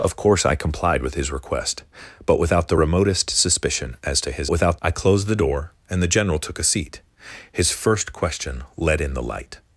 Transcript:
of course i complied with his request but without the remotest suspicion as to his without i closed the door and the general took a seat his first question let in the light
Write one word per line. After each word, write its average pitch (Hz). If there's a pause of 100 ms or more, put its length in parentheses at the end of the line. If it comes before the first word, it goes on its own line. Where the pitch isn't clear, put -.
of -
course 104
i 69
complied 78
with 65
his 67
request - (420)
but 82
without 87
the 87
remotest 87
suspicion -
as 71
to -
his 71
without 85
i 82
closed 98
the 110
door 71 (180)
and 90
the 87
general 92
took -
a 71
seat - (520)
his -
first -
question 65 (120)
let 78
in 71
the 60
light 52 (180)